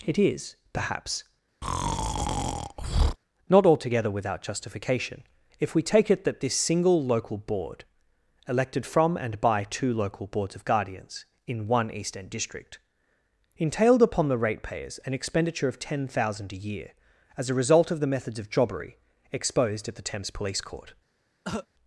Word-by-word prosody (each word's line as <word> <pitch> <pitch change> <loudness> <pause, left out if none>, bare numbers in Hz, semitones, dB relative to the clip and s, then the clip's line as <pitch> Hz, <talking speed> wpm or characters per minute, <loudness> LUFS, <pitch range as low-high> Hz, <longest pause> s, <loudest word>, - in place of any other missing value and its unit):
It - - -1
is, - - +2 0.2
perhaps, - - -3 2.3
not 195 0 +9
altogether 120 -8 +4
without 100 -1 -4
justification - - -4 0.4
if 150 - -2
we 160 - +4
take 215 +2 +5
it 195 0 +3
that - - -1
this 135 - 0
single 175 -1 +4
local 115 -4 -1
board, 105 -1 -6 0.6
elected 130 0 -1
from 165 +1 +3
and 115 -9 -6
by 110 -3 +3
two 120 +5 -1
local 100 -2 -4
Boards 100 -1 -4
of 95 - -16
Guardians 95 -3 -2 0.2
in 110 -4 -6
one 115 -2 +2
East 105 -1 -7
End 95 -1 -13
district, 115 -1 -7 0.8
entailed 225 - +6
upon 175 -8 +4
the 130 -2 +2
ratepayers 110 -2 -4
an 130 - -5
expenditure 165 +2 0
of 125 0 -8
ten 140 -2 -4
thousand 110 -7 -2
a 95 - -10
year 105 +1 -9 0.5
as 130 -1 -4
a 130 - +1
result 160 +7 +6
of 170 - -1
the 150 - +1
methods 125 -4 -3
of 105 -2 -10
jobbery - - 0 0.3
exposed 105 +1 0
at - - -9
the - - -15
Thames 105 -1 -5
Police 100 0 -3
Court. - - -15
125 Hz, 150 wpm, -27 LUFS, 105-155 Hz, 2.3 s, not